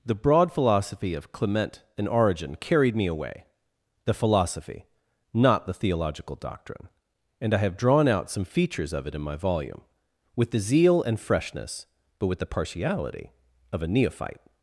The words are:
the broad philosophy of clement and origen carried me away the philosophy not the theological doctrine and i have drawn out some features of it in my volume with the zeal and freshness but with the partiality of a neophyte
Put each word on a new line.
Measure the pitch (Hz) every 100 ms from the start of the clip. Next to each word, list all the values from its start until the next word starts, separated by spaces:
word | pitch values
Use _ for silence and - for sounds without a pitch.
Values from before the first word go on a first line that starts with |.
the | -
broad | 104 143 156 175
philosophy | - 123 101 98 - 95
of | 78 -
clement | - 104 107 98 - _ -
and | 104
origen | 117 110 85 71
carried | 73 - 160 131
me | 110
away | 95 80 64 - _ _ _ _ _ _
the | -
philosophy | 104 110 104 87 - - - - _ _ _ _
not | 113 127 107 -
the |
theological | - 101 82 80 76 -
doctrine | 69 67 - - - - _ _ _ _ _
and | 110
i | 104
have | 101 90
drawn | 123 147 147
out | 98 -
some | 104
features | 92 - 175 - 76
of | 78 69
it |
in | 76
my | 73
volume | 76 95 85 67 50 _ _ _ _ _ -
with | 117
the | 117
zeal | 98 147 175 175
and | - 110
freshness | - 90 - 71 55 - - _ _ _
but | 95
with | 90
the |
partiality | - - 80 85 135 196 67 - - _ _ _ _
of | 90
a | 82
neophyte | 113 113 - - - _ _